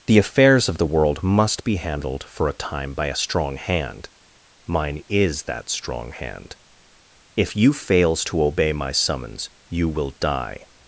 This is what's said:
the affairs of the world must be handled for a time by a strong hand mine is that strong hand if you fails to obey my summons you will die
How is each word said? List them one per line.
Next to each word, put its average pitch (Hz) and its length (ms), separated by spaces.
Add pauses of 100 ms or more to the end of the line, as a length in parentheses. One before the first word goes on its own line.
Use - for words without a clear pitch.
the 110 100
affairs 135 500
of 87 100
the 87 80
world 76 380
must 104 400
be 107 140
handled 73 480
for - 240
a 69 60
time 69 400
by 76 120
a 65 80
strong 71 420
hand 69 520 (580)
mine 76 420
is 98 360
that - 260
strong 60 420
hand 50 440 (800)
if 95 200
you 113 160
fails 90 520
to 80 180
obey 78 300
my 69 200
summons 60 580 (180)
you 85 200
will 73 320
die 62 480 (180)